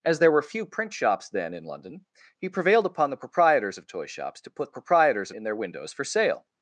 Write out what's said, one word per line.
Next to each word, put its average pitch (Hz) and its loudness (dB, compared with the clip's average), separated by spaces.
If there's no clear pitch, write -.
As 160 2
there 165 8
were 151 4
few 220 -6
print - -8
shops 107 0
then 87 -4
in 85 -12
London, 82 -14
he 190 -8
prevailed 196 2
upon 156 0
the 135 -8
proprietors 135 2
of 76 -20
toy 82 -8
shops 71 -10
to - -18
put - -10
proprietors 135 2
in 107 -14
their 107 -4
windows 82 -8
for 143 -6
sale. 185 -2